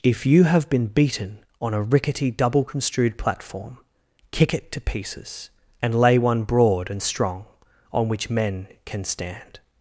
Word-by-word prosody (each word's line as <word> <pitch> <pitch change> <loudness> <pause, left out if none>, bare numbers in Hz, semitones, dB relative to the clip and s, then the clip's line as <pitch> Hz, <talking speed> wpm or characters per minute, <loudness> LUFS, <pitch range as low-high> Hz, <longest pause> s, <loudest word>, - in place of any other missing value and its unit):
"If 120 -2 +1
you 165 +7 +8
have 165 -2 +3
been 125 -4 0
beaten 105 -4 0 0.2
on 115 -2 -3
a 105 - -1
rickety, 140 +2 +1
double 130 +3 +1
construed 130 -4 -2
platform, 110 +6 -6 0.5
kick - - +2
it - - -6
to - - -6
pieces, - - -9 0.3
and 115 -1 0
lay 125 0 +7
one 120 -2 +1
broad 105 -6 +2
and 100 0 -7
strong, 100 0 -2 0.4
on 115 -1 0
which 110 -1 -4
men 105 -5 -3 0.2
can 100 -3 -8
stand." 90 -1 -8
115 Hz, 160 wpm, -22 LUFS, 105-130 Hz, 0.5 s, you